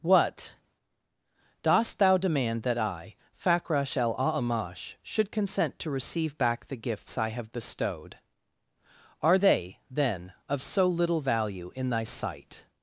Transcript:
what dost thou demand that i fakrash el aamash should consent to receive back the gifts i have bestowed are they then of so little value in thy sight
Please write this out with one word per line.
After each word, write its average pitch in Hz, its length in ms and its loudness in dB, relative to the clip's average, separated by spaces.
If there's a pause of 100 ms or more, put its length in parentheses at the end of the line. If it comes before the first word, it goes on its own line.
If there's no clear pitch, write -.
what 160 520 2 (1080)
dost 180 380 2
thou 190 180 6
demand 135 460 0
that 120 140 0
i 95 380 -4 (200)
fakrash 165 600 0
el 120 180 2
aamash 120 880 -2
should - 280 -2
consent 185 480 -2
to 156 120 -4
receive 147 460 -4
back 120 300 0
the 127 100 -6
gifts 113 400 -6
i 113 120 -2
have 113 220 -6
bestowed 92 680 -6 (1040)
are 170 160 4
they 131 420 2 (120)
then 104 420 -2 (140)
of 139 160 -2
so 185 240 2
little 170 320 0
value 110 560 -2
in 131 140 -2
thy 113 160 0
sight - 580 -10 (200)